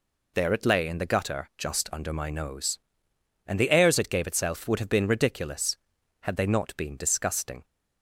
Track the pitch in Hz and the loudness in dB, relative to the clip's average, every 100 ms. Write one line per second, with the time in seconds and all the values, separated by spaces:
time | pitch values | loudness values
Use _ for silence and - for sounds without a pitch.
0 | _ _ _ - 85 110 120 98 82 85 | _ _ _ -2 2 2 4 2 2 -4
1 | 90 107 - 69 - _ 76 - - 78 | 0 0 0 -8 -10 _ -4 -4 -4 -6
2 | 78 78 76 78 73 69 - - _ _ | -4 -4 -4 -4 -6 -4 -6 -6 _ _
3 | _ _ _ _ - 98 131 156 175 143 | _ _ _ _ -6 0 4 6 6 4
4 | - 95 85 - 87 85 - 107 101 107 | 0 -2 0 -2 -2 -4 -2 -2 2 2
5 | 98 113 127 - 80 69 - - _ _ | 4 2 2 0 -8 -4 -4 -4 _ _
6 | _ _ - 92 98 110 - - 78 71 | _ _ -4 0 2 2 0 -6 -8 -4
7 | 85 - 92 - - 64 _ _ _ _ | -2 0 0 -2 -6 -12 _ _ _ _